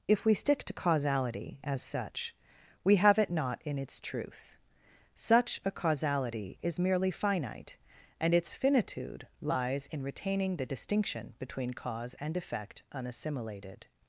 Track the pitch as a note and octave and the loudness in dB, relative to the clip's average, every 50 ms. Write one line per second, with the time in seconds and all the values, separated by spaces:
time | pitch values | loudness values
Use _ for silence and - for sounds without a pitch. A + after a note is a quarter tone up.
0 | _ - G#3 - - A3 G#3+ - - - C#4+ - - - - - - F3+ E3 D3+ | _ 2 2 4 6 4 4 6 6 4 2 2 0 -8 -8 0 2 2 4 4
1 | C#3+ D3 C#3 C3+ C3 B2 A#2 G#2+ - - - - - C#3+ C#3 B2+ - - - C3 | 4 2 2 2 0 0 -2 -4 -8 -8 -10 -8 -4 -2 0 0 0 0 0 -2
2 | F2+ - - - - - - _ _ _ - - - - _ _ _ F#3+ G#3 F3 | -4 -4 -6 -8 -8 -8 -10 _ _ _ -20 -20 -20 -20 _ _ _ 4 6 8
3 | F#3+ G#3 G3+ - G#3+ - F3 D#3+ C#3 B2+ B2 - - D3 C#3+ C#3 C#3 - - - | 8 6 6 6 2 2 0 0 0 -2 -4 -4 -4 -4 -4 -4 -4 -4 -6 -6
4 | - - - B2 - - - - - - - _ _ _ _ _ _ _ - _ | -6 -4 -6 -6 -6 -6 -12 -16 -18 -18 -20 _ _ _ _ _ _ _ -20 _
5 | _ _ _ - - - A3+ A#3+ A#3+ - - - - G3 - - - E3 D#3 C#3 | _ _ _ -6 4 6 6 6 6 2 -4 -2 -2 -4 -4 0 0 0 2 2
6 | D#3 D3 C#3+ C#3 C3 A#2+ A2+ A2 G2+ F#2 - _ - E3+ D#3+ - F3+ F#3 F#3 F3+ | 0 0 0 0 0 -2 -2 -4 -6 -6 -8 _ -4 -4 0 0 2 2 2 2
7 | F#3+ F#3+ F3 - - G3+ G3 F3+ C#3 A2 - - - - - _ _ _ - - | 2 0 -2 0 0 0 0 0 -2 -4 -6 -10 -12 -14 -14 _ _ _ -20 -20
8 | - _ _ _ D#3+ E3+ E3+ F3 - - - - - C#4 C#4+ B3 - - - - | -20 _ _ _ 2 4 4 4 2 0 -6 0 2 4 4 4 2 0 -6 -6
9 | B2 - - - C3 _ _ _ C#3 D3 C3+ C3 B2 B2+ C3+ C#3+ - - - D3 | -8 -8 -8 -12 -14 _ _ _ -2 -2 0 0 0 0 -2 -2 -4 -6 -6 -6
10 | C3 C3+ - - - G3 G3 G3 F#3+ F#3+ F#3 D3 C3 A#2+ C3 - - - G3+ G#3+ | -6 -6 -6 -4 -4 -2 0 0 0 -2 -2 -2 -2 -4 -2 -4 -2 0 0 0
11 | G3+ - - A2+ G#2+ A2+ G#2+ _ C3 - - C3+ B2+ B2 B2 - - C3 A2+ A2+ | 0 0 -4 -6 -8 -10 -8 _ -10 -6 -4 -4 -4 -4 -4 -6 -6 -6 -4 -4
12 | A#2+ A#2+ - - D3 D#3 D#3+ F3+ E3+ - - G#2+ G#2 - - - _ _ - C3+ | -6 -8 -8 -6 -4 -2 -2 -4 -4 -4 -6 -6 -6 -8 -14 -20 _ _ -8 -6
13 | B2 B2 A#2 - - D3+ D3+ C3 A2+ A2 G#2 G2 F#2+ F#2+ G2 - - _ _ _ | -6 -4 -4 -2 -2 -2 -2 -2 -4 -4 -6 -8 -10 -12 -12 -14 -18 _ _ _
14 | _ | _